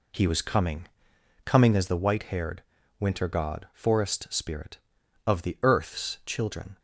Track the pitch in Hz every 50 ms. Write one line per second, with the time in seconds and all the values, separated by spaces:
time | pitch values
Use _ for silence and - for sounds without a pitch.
0 | _ _ - - 101 85 82 - - - - 107 90 85 76 78 87 - _ _
1 | _ _ _ _ _ _ _ _ _ - - 131 123 117 104 98 92 - 90 85
2 | 90 101 104 107 - - 98 90 82 80 85 87 _ _ _ _ _ _ _ _
3 | 104 101 92 - 92 85 - 87 76 76 78 80 - - _ _ - 113 110 110
4 | 104 98 - - - - - - - - 78 76 76 - - _ _ _ _ _
5 | _ _ _ _ _ 110 104 85 - 90 82 _ - 131 123 78 71 - - -
6 | - - - - _ - - - 117 104 - 82 - - 101 _